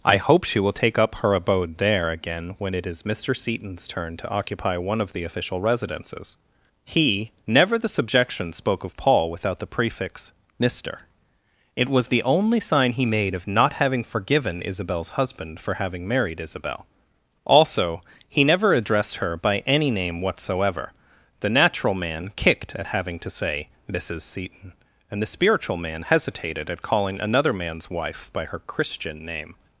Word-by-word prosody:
I - - +8
hope - - +5
she - - +1
will 100 0 +2
take 115 -1 +1
up 110 0 +3
her 100 - +2
abode 90 -3 0
there 100 -4 +3
again 85 +2 -6
when 100 -3 -5
it 90 0 -3
is 85 -2 -8
Mister 110 +5 -2
Seaton's 115 -7 -5
turn 85 -2 -7
to 85 - -9
occupy 90 -2 -3
one 100 +5 -2
of 100 -3 -3
the 85 - -5
official 90 +2 -5
residences." 115 +2 -3 0.5
He 110 -9 +2
never 185 - +6
THE 230 0 -2
SUBJECTION 120 - +1
spoke - - -2
of - - -10
Paul 80 - +4
without 85 - -4
the - - -8
prefix" - - -4 0.3
Mister". - - -1 0.7
It 125 - +2
was 130 -3 +2
the 125 -2 +2
only 205 - +3
sign 135 - +3
he 130 +2 0
made 105 -4 +1
of 90 - -8
not 105 +3 +4
having 130 -4 +1
forgiven 115 - -1
Isabel's 90 -3 -4
husband 130 -12 -4
for - - -4
having 90 -2 -5
married 115 -10 0
Isabel. 80 - -8 0.6
Also 140 - +5 0.3
he 145 - +5
never 180 +8 +5
addressed 105 -2 +1
her 85 -1 -3
by 100 +4 +1
any 145 +1 +4
name 90 -5 -2
whatsoever; 95 +1 -2 0.5
the - - 0
natural - - +5
man 90 0 -5
kicked - - +3
at - - -7
having 90 -3 -3
to - - -8
say" - - -3 0.2
Missus - - -3
Seaton," 95 -1 -6 0.4
and 105 0 -4
the 110 - 0
spiritual 90 - +2
man 80 -1 -6
hesitated - - 0
at - - -8
calling 100 -1 -1
another 125 +8 +3
man's 85 -4 -7
wife - - -6
by - - -4
her - - -8
Christian 80 -1 -5
name. 80 -2 -8
100 Hz, 170 wpm, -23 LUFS, 85-120 Hz, 0.7 s, I